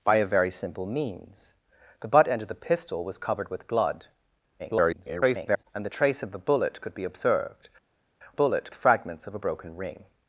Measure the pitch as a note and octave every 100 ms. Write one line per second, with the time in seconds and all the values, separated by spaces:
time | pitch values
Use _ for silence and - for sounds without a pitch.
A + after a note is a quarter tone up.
0 | - A2 G2 G2 F#2 - F#2 F2+ F#2 C3
1 | C#3 F2 F2+ G2 - _ _ _ - _
2 | A2 C#3+ D#3+ A#2+ G#2+ F2+ - E3+ - E2+
3 | F2 - - G2+ G2 F#2 - A2+ F2+ -
4 | - _ _ _ _ _ - A2 E2+ E2+
5 | - - C3 A2+ - G2+ - G#2 G2+ -
6 | C#3+ C3 G#2 F#2+ A#2 C#3+ F#2 - - -
7 | F#2 - B2 F#2 - - _ _ _ _
8 | _ _ - - C#3+ F#2 - - C3 A2+
9 | - E2 - G2+ F#2+ D#2+ E2+ E2 F#2 -
10 | - _